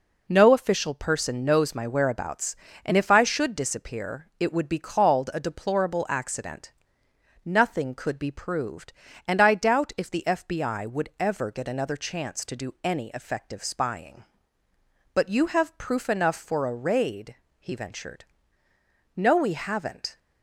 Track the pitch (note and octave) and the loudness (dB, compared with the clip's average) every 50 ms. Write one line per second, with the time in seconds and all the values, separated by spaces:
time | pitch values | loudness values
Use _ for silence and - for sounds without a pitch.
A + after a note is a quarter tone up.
0 | _ _ _ _ _ - F3+ F#3+ G#3 A#3 C4 B3+ - - G3 - - D#3 C#3+ _ | _ _ _ _ _ 2 6 8 10 10 10 8 4 0 0 0 0 -4 -6 _
1 | - - D#3 D3+ - - B2 B2 B2+ C#3+ D3+ D#3 D#3 C#3+ - A#2+ A#2 A#2+ B2 C#3 | -2 -2 0 0 0 -4 -4 -2 2 4 4 4 2 0 -4 -8 -8 -2 0 2
2 | C#3 C3 A#2+ - F2+ E2 D2 - - - - - - - - - _ - F3 G3 | 2 2 0 -2 -6 -8 -8 -8 -8 -8 -8 -12 -20 -20 -20 -10 _ 2 2 2
3 | G3 - G3+ G#3+ A#3+ A#3 - - D4 C#4+ G#3+ - C3+ - - - _ - B2 A2+ | 6 8 6 6 6 4 0 0 -2 -2 -2 -4 -4 -4 -4 -6 _ -10 -10 -8
4 | G2 F#2+ A2+ C3+ D#3 _ _ _ E3+ - D#3 E3 D#3+ C#3+ E3+ D#3 - - - G#3+ | -8 -8 -10 -10 -14 _ _ _ -4 0 0 -2 -2 -2 -4 -6 -6 -4 2 4
5 | G#3 F3 C#3+ C3 C3+ - - D#3 C#3+ E3+ D3+ - - G3+ F#3+ G3 F#3+ F3+ F3 F3 | 4 6 6 4 0 -4 -6 -6 -6 -6 -8 -6 -6 -2 0 0 0 0 -2 -4
6 | - - C#3 C3 B2 - - - G#2+ F2 D2 - - - _ _ _ _ _ _ | -4 -2 -4 -4 -4 -6 -10 -8 -8 -12 -14 -14 -18 -20 _ _ _ _ _ _
7 | _ _ _ _ _ _ _ - _ E3+ F3+ G#3 A#3+ - - F3 C#3+ C3 B2+ - | _ _ _ _ _ _ _ -14 _ 0 4 4 4 4 2 -6 -6 -6 -8 -6
8 | - D3+ C#3 C#3 D3 C#3+ C#3+ - - - F3+ D#3+ B2+ G#2 C#2+ E2+ - - _ _ | -6 -6 -6 -4 -8 -8 -8 -10 -8 -6 -4 -4 -4 -6 -8 -12 -18 -20 _ _
9 | _ - - - _ - F#3 F#3+ G#3 G#3 G#3+ F#3+ - A3 A#3 C#4 D4 - - - | _ -20 -20 -12 _ -4 2 4 6 6 4 4 2 2 2 2 0 -2 -6 -10
10 | F3+ - - E3+ - E3+ F3+ - - - F3+ D#3 D3+ A#2+ A2 G2+ G#2 A2+ A#2+ C#3+ | -8 -6 -6 -4 -2 -2 -2 -2 -4 -6 -4 -4 -2 -2 -2 -4 -6 -6 -6 -6
11 | D3+ - _ - F3 G#3 G3 - B2+ G#2+ - - B2 - B2 C3+ C3+ C3+ D3 C#3+ | -6 -6 _ -2 -2 -2 -2 -2 -6 -6 -4 -6 -6 -4 -4 -4 -2 -4 -4 -6
12 | - - - F3 D3 A2+ - - - - C3 B2+ C3 B2+ - _ - F3+ F3+ D3+ | -6 -8 -6 -6 -8 -6 -8 -10 -10 -10 -10 -8 -8 -10 -10 _ -4 -4 -4 -4
13 | A2+ A2 - B2 - - C3 G#2+ _ _ A2 G2 - - - - C3 A#2+ A2+ E2+ | -6 -8 -12 -14 -6 -6 -6 -6 _ _ -14 -10 -10 -10 -2 -2 -2 -2 -2 -8
14 | D#2+ C#2+ C#2 - A2 _ _ _ _ _ _ _ _ _ _ _ _ _ _ _ | -12 -20 -20 -20 -20 _ _ _ _ _ _ _ _ _ _ _ _ _ _ _
15 | _ _ _ F#3+ - F#3 G3 B3 D#4+ E4+ - E4 D#4+ D4+ _ _ - - B3 B3 | _ _ _ -2 0 2 2 0 0 2 2 0 0 0 _ _ -8 -4 -4 -4
16 | - - G#3+ F#3+ F3 D#3+ D#3+ - - - D#3+ D3+ C#3 B2 A#2+ A#2+ B2 E3 G#3+ C4 | 0 -2 0 2 2 0 0 -2 -6 -4 -2 0 0 -2 -2 -2 -2 0 0 2
17 | A3+ C#3+ G2+ G2+ A2 - - _ _ _ _ _ _ - C3 A2+ A#2 F#2 - - | 0 -2 -4 -10 -14 -16 -20 _ _ _ _ _ _ -10 -8 -8 -8 -10 -10 -12
18 | - C#2 B1+ - - _ _ _ _ _ _ _ _ _ _ _ _ _ _ _ | -14 -14 -14 -16 -20 _ _ _ _ _ _ _ _ _ _ _ _ _ _ _
19 | _ _ _ - F#3 A#3 D#4 F4+ D4+ G#3+ E3 C#3 - - G#3 G#3+ E3 - - - | _ _ _ 0 2 4 4 4 2 0 -2 -4 -6 -6 -6 -6 -6 -8 -12 -10
20 | - - - _ _ _ _ _ | -12 -14 -14 _ _ _ _ _